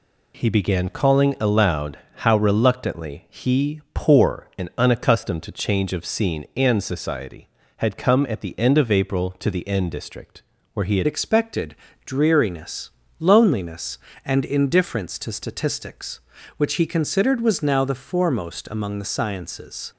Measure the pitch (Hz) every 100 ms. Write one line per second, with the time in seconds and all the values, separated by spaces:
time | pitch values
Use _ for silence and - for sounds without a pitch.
0 | _ _ _ - 120 104 95 95 90 -
1 | 135 139 139 - 107 104 101 76 76 73
2 | _ - 117 110 104 104 123 123 104 82
3 | 80 78 _ - 127 127 143 151 _ -
4 | - 139 85 55 - - 90 - 123 120
5 | - 117 - 82 - - - 101 95 87
6 | - - 98 78 - - 131 110 - 87
7 | - 67 65 53 - _ _ _ 113 -
8 | - 131 143 107 98 - 120 143 120 98
9 | 95 92 90 - - 87 92 98 87 73
10 | - - - - _ _ _ - 90 98
11 | 147 - - 220 226 107 78 - - _
12 | - 131 156 160 110 85 76 - - _
13 | _ _ 165 214 226 113 85 82 - -
14 | - - - 135 131 143 139 170 180 113
15 | 90 - - - - - 151 - - -
16 | - - _ - - - 147 - 165 165
17 | 151 - 233 254 233 196 147 135 135 131
18 | - 180 180 117 85 - - 107 104 101
19 | 98 - 110 95 87 - - - -